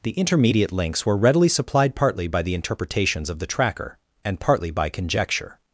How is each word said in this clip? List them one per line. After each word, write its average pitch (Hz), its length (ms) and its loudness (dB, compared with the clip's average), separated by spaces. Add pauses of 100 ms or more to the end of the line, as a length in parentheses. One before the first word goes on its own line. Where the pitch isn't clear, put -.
The 113 140 -4
intermediate 117 540 4
links 87 340 -2
were 104 140 2
readily 147 320 4
supplied 139 440 0
partly 104 320 0
by 85 160 0
the 90 120 -2
interpretations 90 760 -2
of 80 120 -8
the - 80 -6
tracker, - 500 -4 (260)
and 98 160 -4
partly 98 300 0
by 80 180 -2
conjecture. - 720 -4 (140)